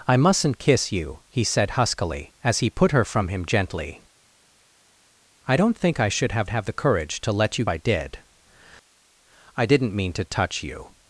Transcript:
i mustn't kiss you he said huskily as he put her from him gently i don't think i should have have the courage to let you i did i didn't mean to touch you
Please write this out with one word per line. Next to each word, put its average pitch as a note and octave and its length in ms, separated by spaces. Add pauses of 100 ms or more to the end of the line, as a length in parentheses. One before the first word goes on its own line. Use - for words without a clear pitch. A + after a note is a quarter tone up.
i B2+ 100
mustn't D3+ 400
kiss - 340
you D#2+ 280 (100)
he A#2+ 140
said G#2 280
huskily E2+ 640 (100)
as A#2+ 140
he A#2 140
put - 200
her C3 140
from G2+ 220
him F#2 180
gently E2 560 (1500)
i C3 80
don't G#3+ 200
think F3 220
i A2+ 100
should A#2+ 220
have G#2+ 180
have A2 180
the A2 80
courage F2+ 500
to A2 100
let G#2+ 260
you A#2+ 100
i E2+ 80
did D#2+ 400 (1400)
i B2 100
didn't B2 300
mean F#2 160
to F#2 140
touch - 360
you D#2+ 280 (200)